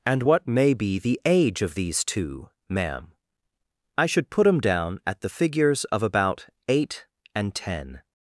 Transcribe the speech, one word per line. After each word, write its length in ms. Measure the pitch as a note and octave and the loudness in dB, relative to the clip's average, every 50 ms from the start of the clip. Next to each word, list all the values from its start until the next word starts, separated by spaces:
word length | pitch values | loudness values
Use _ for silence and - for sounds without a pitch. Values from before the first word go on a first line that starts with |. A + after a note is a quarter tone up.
| _ | _
And 180 | A#2+ C3 C3 | 0 0 2
what 260 | B2 C#3 D#3+ F3 _ | 4 4 2 2 _
may 260 | - A#2 B2+ C#3 C#3+ C3+ | 0 2 4 4 4 2
be 260 | G#2+ A2 G2 F#2+ F#2+ | 2 0 -2 -2 0
the 200 | - A#2 B2 - _ | 0 -2 -2 0 _
age 360 | D#3+ F3+ F#3 E3 A#2 F2+ - | 2 4 4 4 2 0 -2
of 140 | G#2 F2 - | -4 -4 -2
these 300 | G2 F#2 E2+ D#2 - - | -4 -4 -2 -2 -4 -4
two, 440 | - - G#2+ F2 C#2+ C2+ C2 - - _ _ _ _ | -4 -4 -4 -4 -4 -8 -12 -14 -18 _ _ _ _
ma'am? 440 | F#2 G2 F2+ D#2 C#2 B1+ E2+ E2 _ _ _ _ _ _ _ _ _ _ _ _ _ _ _ _ _ | -2 -2 -2 -2 -6 -8 -12 -16 _ _ _ _ _ _ _ _ _ _ _ _ _ _ _ _ _
I 80 | - D#3+ | 0 0
should 240 | E3 - F3+ C3+ _ | 2 2 -2 -2 _
put 180 | - G#3+ G#3 | 0 4 4
'em 120 | G3+ F#3 D3 | 4 4 4
down 400 | A2 G#2 F2+ F2 E2 E2+ F#2 - _ | 2 2 0 0 -2 -4 -8 -6 _
at 140 | - G2 _ | -6 -6 _
the 80 | - F#2+ | -8 -10
figures 560 | - - E3+ E3 C#3+ D#3 D3+ D3 C#3+ - - | -2 -2 -2 -2 2 2 2 2 2 0 -2
of 180 | - - G#2+ A2 | -4 -2 -2 -2
about 440 | G#2 G2 G#2 F#2+ F#2+ F2+ - - - _ _ _ | 0 2 2 2 0 -2 -6 -12 -20 _ _ _
eight 400 | - C3 D3 D3+ - - - - _ _ _ _ - _ | 0 0 0 0 -4 -8 -16 -18 _ _ _ _ -10 _
and 200 | G#2+ G#2 G2+ - | -4 -4 -4 -6
ten." 460 | - - G2+ F2+ D#2 C2+ C2+ C2 C2 _ _ _ _ | -8 -8 -6 -8 -8 -8 -12 -16 -18 _ _ _ _